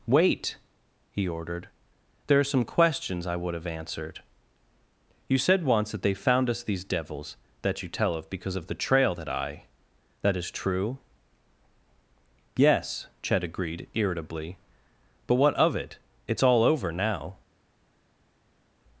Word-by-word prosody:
"Wait!" 150 +10 +3 0.5
he 100 -2 -1
ordered. 85 +1 -6 0.6
"There 140 -1 +6
are 140 0 +1
some 130 -4 +3
questions 135 - +2
I 85 - -1
would 90 0 -3
have 85 +1 -6
answered. 80 -1 -7 1.0
You 135 - +3
said 185 +7 +4
once 110 -6 +2
that 105 - -6
they 100 0 +2
found 125 +4 +3
us 120 0 -2
these 100 -5 -3
devils 75 -5 -5 0.2
that - - -1
you - - -8
tell 85 - 0
of 80 0 -7
because 95 +1 -5
of 90 -4 -5
the - - -5
trail 135 -5 +4
that 85 -3 -8
I. - - -4 0.6
That 100 -2 +2
is 90 - -4
true?" 100 +8 -2 1.6
"Yes," - - +3
Chet 90 - +1
agreed 85 0 -5
irritably, 85 -4 -3 0.7
"but 125 - +4
what 140 +2 +5
of - - +4
it? - - -6 0.3
It's - - 0
all 125 -3 +6
over 105 - +2
now." 95 -2 -2
95 Hz, 140 wpm, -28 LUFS, 85-125 Hz, 1.6 s, There